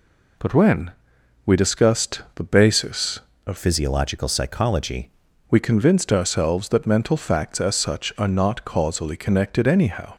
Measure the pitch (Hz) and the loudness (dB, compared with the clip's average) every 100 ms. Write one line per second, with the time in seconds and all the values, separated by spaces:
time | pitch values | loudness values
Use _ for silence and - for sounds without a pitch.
0 | _ _ _ _ - 139 208 90 87 - | _ _ _ _ 0 4 4 2 -4 -14
1 | _ _ _ _ - 92 95 - 113 113 | _ _ _ _ 2 4 2 4 2 2
2 | - - - - 85 98 107 - - - | -4 -8 -14 -14 2 6 6 4 -4 -8
3 | - - _ _ - 92 95 80 71 69 | -8 -8 _ _ -12 -4 -2 0 0 -2
4 | 69 - - - 64 - 117 87 - - | -2 -4 -6 -4 -6 -2 -2 -2 -4 -10
5 | - _ _ _ _ 113 - 110 135 190 | -10 _ _ _ _ 2 2 2 4 2
6 | - 95 87 - 80 90 101 117 110 107 | 2 0 0 -2 0 -2 -2 -2 0 0
7 | 113 - - 82 78 - 92 - - 76 | 0 -4 0 -2 -2 -4 -4 -2 -4 -6
8 | - - 104 95 98 113 - 92 80 - | -8 -4 -2 0 0 -2 -6 -2 -2 -4
9 | 78 80 - 95 101 - 120 190 135 - | -8 -6 0 0 0 0 2 2 0 -4
10 | - | -14